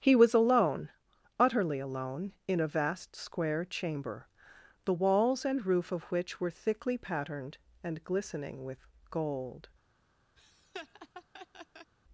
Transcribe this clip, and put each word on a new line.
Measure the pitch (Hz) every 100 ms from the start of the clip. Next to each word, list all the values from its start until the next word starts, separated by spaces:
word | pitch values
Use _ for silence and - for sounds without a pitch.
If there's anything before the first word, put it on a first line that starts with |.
He | -
was | 254 233
alone | 226 226 254 170 135 147 _ _ _ _ -
utterly | 247 226 170 139
alone | 135 131 131 139 196 _ -
in | 180
a | 156
vast | 160 147 185 -
square | - - - 160 156
chamber, | 180 - 170 147 135 110 - _ - - - _
the | -
walls | 175 190 196 233 262
and | 269 269
roof | 190 180 170
of | 175
which | - 175 175 -
were | 175
thickly | - - 214 254 247
patterned | - 160 143 147 131 - _ -
and | 175 160
glistening | - 185 202 156 143 135
with | 131 131 - _ -
gold. | 165 156 135 127 143 - _ _ _ _ _ _ _ _ _ _ 370 311 - 311 359 _ - 370 - - - - _ _